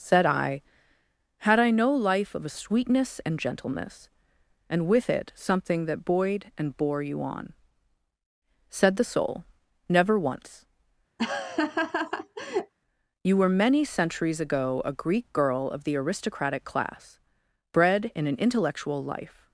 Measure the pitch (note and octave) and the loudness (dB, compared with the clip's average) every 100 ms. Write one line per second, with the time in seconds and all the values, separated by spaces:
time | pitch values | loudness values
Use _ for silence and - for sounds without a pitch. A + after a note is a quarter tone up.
0 | - F3+ E3 C#3+ C#3 C#3 _ _ _ _ | 4 4 6 2 -2 -4 _ _ _ _
1 | _ _ _ _ G#3 A3 A#3+ A3 A#3+ C#4+ | _ _ _ _ 4 4 4 4 2 2
2 | G3+ F#3+ G#3 - D3+ - - A3 B3 B3+ | 2 0 -2 -6 -8 -10 -2 0 2 2
3 | C4 - - D#3+ - - - C3+ G3 - | 2 -4 -4 -2 -4 -4 -6 -6 -8 -14
4 | - _ _ _ _ _ _ E3 E3 A#3+ | -20 _ _ _ _ _ _ -2 2 2
5 | - D3+ - - - F#3+ - E3+ D#3+ D3+ | 2 -4 -4 -10 -2 -2 0 -2 -2 -4
6 | E3+ F3+ F#3+ G3+ - - D3+ - D3 D3 | 0 0 0 -4 -8 -6 -6 -2 -2 -2
7 | C#3+ C#3+ C#3 - - - _ _ _ _ | -4 -6 -6 -8 -12 -18 _ _ _ _
8 | _ _ _ _ _ _ _ - F#3+ F#3+ | _ _ _ _ _ _ _ 2 2 2
9 | B3 - - - - _ _ _ - F3 | -2 -2 -2 -6 -12 _ _ _ 2 4
10 | F3+ G#3+ C#3+ C3 - - _ _ _ _ | 4 2 0 -4 -14 -20 _ _ _ _
11 | _ _ A#3 - - - D4+ - D#4+ E4 | _ _ -6 -4 -6 -4 -2 -2 -4 -4
12 | D#4+ - - - - A4+ - _ _ _ | -6 -8 -10 -14 -4 -4 -4 _ _ _
13 | _ _ F#3 F#3+ F#3 F#3 A3+ C#4+ D4 - | _ _ 2 4 4 4 4 4 2 0
14 | E3+ - E3 D#3+ D3+ C#3 C3 C3 - C3+ | -2 0 -2 -2 -2 0 0 -2 -4 -4
15 | D#3+ G#3+ - - C#3 B2+ C3+ C#3+ D3 C#3+ | -2 -2 -2 0 0 0 -4 -4 -4 -2
16 | C3+ G3 A3 - C#3+ C#3 - C3+ - - | -2 -4 -6 -4 -4 -4 -4 -4 -4 -8
17 | - - _ _ _ _ _ E3 F3 G3+ | -20 -20 _ _ _ _ _ 4 4 2
18 | A#3 - D3 C#3 A3 A#3+ D#3 - D3 C#3+ | -2 -4 -2 0 0 2 -2 -2 -6 -4
19 | C#3 - D3 - _ | -6 -8 -10 -18 _